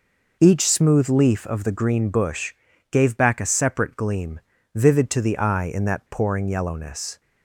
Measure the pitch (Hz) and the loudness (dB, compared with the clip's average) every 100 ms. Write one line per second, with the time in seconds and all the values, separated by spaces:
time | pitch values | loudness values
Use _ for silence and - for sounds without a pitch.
0 | _ _ _ _ 170 170 - - 156 147 | _ _ _ _ 6 6 0 2 4 4
1 | 135 131 139 107 - 110 104 98 117 117 | 2 2 4 2 -4 -6 -4 -2 -2 0
2 | 110 110 90 - - _ _ _ _ 135 | 0 -2 -2 -6 -12 _ _ _ _ 0
3 | 135 113 123 117 101 - 135 - 107 - | 0 2 0 0 -4 -2 -2 -2 -4 -4
4 | 107 98 85 80 _ _ _ 113 139 143 | -4 -4 -6 -12 _ _ _ 2 4 4
5 | 127 131 110 104 107 95 90 98 101 98 | 0 -2 -2 0 -2 -2 -4 -2 -2 -2
6 | _ - 104 98 98 95 87 82 76 71 | _ -4 -2 -2 -2 -2 -4 -6 -10 -12
7 | - - _ _ | -12 -14 _ _